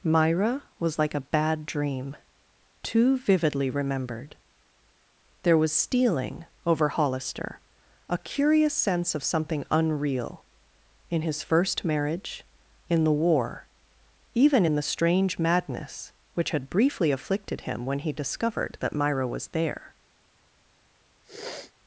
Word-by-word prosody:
Myra 170 - +2 0.2
was 165 -2 -1
like 155 -1 +1
a 145 - -2
bad 155 +2 0
dream 140 -2 -3 0.7
too 240 +4 +3
vividly 160 - +2
remembered. 135 -1 -4 1.1
There 170 -2 +6
was 155 0 +2
stealing 175 - +1 0.2
over 160 -3 +3
Hollister 135 -4 -3 0.5
a - - 0
curious 300 +1 +2
sense 180 - +1
of 150 - -5
something 155 -2 -1
unreal 150 -5 0 0.7
in 165 -2 +1
his 155 -1 -3
first 175 +4 +1
marriage, 155 +3 -2 0.5
in 165 -2 +3
the 155 - +4
war, 150 -5 +1 0.7
even 260 - +6
in 155 -3 +2
the 150 - 0
strange 180 +5 +2
madness 170 +2 -2 0.2
which 170 - -1
had 135 -4 -3
briefly 205 - +2
afflicted 195 +9 -3
him 120 +3 -5
when 140 +1 -2
he 150 +1 -3
discovered 215 - -3
that - - -2
Myra 145 -3 0
was - - -6
there. 160 -1 -4
160 Hz, 120 wpm, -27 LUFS, 145-180 Hz, 1.1 s, There